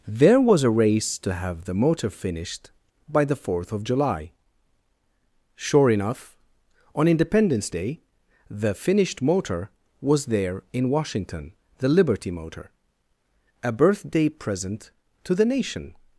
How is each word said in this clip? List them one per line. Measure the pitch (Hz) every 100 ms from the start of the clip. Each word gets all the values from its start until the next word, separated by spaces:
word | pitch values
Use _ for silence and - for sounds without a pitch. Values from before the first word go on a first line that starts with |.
| -
There | 110 156 254
was | 240 180
a | 131
race | 110 110 107 - -
to | 101
have | 92 90 85
the | 87
motor | 92 139 160 107
finished | - 98 82 85 - - _ _ _ -
by | 147
the | 143
Fourth | 139 - 87 90
of | 107
July. | 107 127 139 82 80 _ _ _ _ _ _ _ _ _ _ _ _
Sure | _ - 147 135
enough, | 107 101 135 - _ _ _ _ _ _
on | - 165
Independence | 160 160 214 208 117 -
Day | 82 101 160 _ _ _ _ _
the | 104 107
finished | 95 - 208 180 -
motor | 131 185 - 87 95 _ _ _
was | 135 147 131
there | 107 92 92 _
in | 123 127
Washington | 147 156 110 87 87 73 _ _ _
the | 131
"Liberty | 170 160 101 101
motor," | 87 80 - - _ _ _ _ _ _ _ _ _
a | 123
birthday | 113 165 202 - 165 151
present | - - 95 95 104 - _ _ _
to | - 180
the | 226
nation. | 269 - - 69 - _